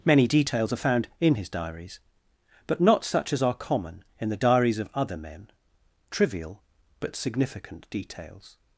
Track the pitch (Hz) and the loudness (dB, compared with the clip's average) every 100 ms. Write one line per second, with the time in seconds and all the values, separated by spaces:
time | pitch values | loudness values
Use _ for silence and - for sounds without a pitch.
0 | - 143 120 151 139 120 110 120 139 123 | 6 6 6 4 2 0 -2 0 0 0
1 | 107 _ 165 120 90 87 82 82 90 - | -2 _ 2 2 -2 -6 -6 -10 -14 -18
2 | _ _ _ _ _ _ - 160 185 226 | _ _ _ _ _ _ -6 2 4 4
3 | - 160 - 139 127 123 - 131 85 87 | 2 -2 -2 0 0 -2 -4 -4 -4 -14
4 | _ _ 107 104 123 123 120 107 101 139 | _ _ -6 0 4 6 4 0 -4 -4
5 | 123 85 78 78 104 _ _ _ _ _ | -4 -6 -10 -14 -18 _ _ _ _ _
6 | _ - 196 95 80 101 _ _ _ _ | _ -2 -2 -2 -10 -14 _ _ _ _
7 | - - 127 117 131 98 - 82 - 107 | -10 -6 -4 -2 -2 -4 -14 -16 -8 -8
8 | - - 80 95 - _ _ | -8 -14 -14 -18 -20 _ _